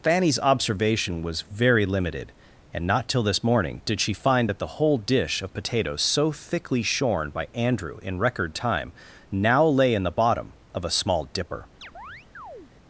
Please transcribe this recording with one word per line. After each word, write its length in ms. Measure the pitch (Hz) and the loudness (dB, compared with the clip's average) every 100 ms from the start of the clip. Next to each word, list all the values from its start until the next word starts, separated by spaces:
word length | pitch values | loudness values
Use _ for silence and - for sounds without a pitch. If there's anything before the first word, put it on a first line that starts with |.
Fanny's 360 | 160 175 175 120 | 2 4 4 2
observation 800 | 135 135 - 95 110 113 - 85 | 2 2 2 2 2 2 -2 -4
was 200 | 82 82 | -4 -6
very 440 | - 104 123 117 | -8 2 4 4
limited, 480 | 98 98 87 73 58 - - - - | 4 0 -2 -4 -12 -18 -20 -20 -12
and 140 | 82 87 | -6 0
not 200 | 117 - | 0 0
till 140 | 127 | 0
this 220 | 104 95 | 0 0
morning 400 | 117 117 80 60 | 2 2 0 -4
did 160 | - 104 | -4 -2
she 120 | - | -2
find 360 | 98 135 127 110 | 0 2 2 0
that 120 | 98 | -2
the 80 | - | -6
whole 300 | - 151 139 | 0 2 2
dish 460 | 101 127 87 - | 2 0 2 -4
of 100 | 95 | -6
potatoes 480 | - - 117 80 73 | -8 -4 -2 -2 -2
so 300 | - - 156 | 0 2 0
thickly 520 | 143 - 170 - 127 | -4 -6 -6 -2 -2
shorn 480 | 107 - 131 90 76 | 0 0 0 0 -2
by 180 | 78 80 | -6 -6
Andrew 440 | 120 117 123 76 - | -2 0 0 -4 -10
in 200 | 95 92 | -8 -2
record 360 | 120 - 85 | -2 0 -4
time, 380 | - 120 90 62 - - - - | -2 -2 -2 -4 -14 -20 -20 -6
now 340 | 98 107 127 | 0 4 6
lay 300 | 160 135 131 | 4 4 4
in 80 | 107 | 2
the 80 | 90 | 0
bottom 420 | 95 117 107 - - - | 2 2 2 -4 -18 -10
of 100 | 98 | -6
a 60 | 87 | -2
small 340 | - 104 87 69 | -2 0 -2 -2
dipper. 340 | - - 57 - - - 740 1047 1077 - 1077 988 508 294 - | -8 -8 -10 -12 -18 -18 -16 -16 -16 -18 -18 -16 -18 -20 -20